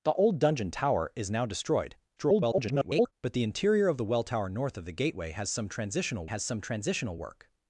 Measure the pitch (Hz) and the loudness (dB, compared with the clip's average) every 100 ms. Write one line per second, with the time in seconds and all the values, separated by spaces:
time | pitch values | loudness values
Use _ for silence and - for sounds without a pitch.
0 | 156 151 208 160 151 147 98 - 143 104 | 2 4 4 6 2 2 -2 0 2 2
1 | 80 - 95 113 123 - - 135 85 - | 0 -4 -4 -2 -2 -4 0 0 0 -10
2 | _ _ 147 214 120 113 113 139 - 160 | _ _ 2 4 4 2 0 0 2 2
3 | 247 _ 123 123 110 - 196 214 196 131 | 2 _ -4 0 0 2 2 4 4 2
4 | 104 117 117 117 95 101 139 104 85 82 | 0 0 0 -2 -2 -2 -4 -6 -10 -2
5 | 147 95 82 87 101 - 104 - 104 131 | -2 -2 -8 -6 -6 -4 -6 -6 -4 -4
6 | 185 113 82 107 - 113 - 110 117 190 | -4 -6 -6 -6 -4 -6 -4 -4 -2 -2
7 | 117 85 78 - - _ | -4 -6 -10 -12 -20 _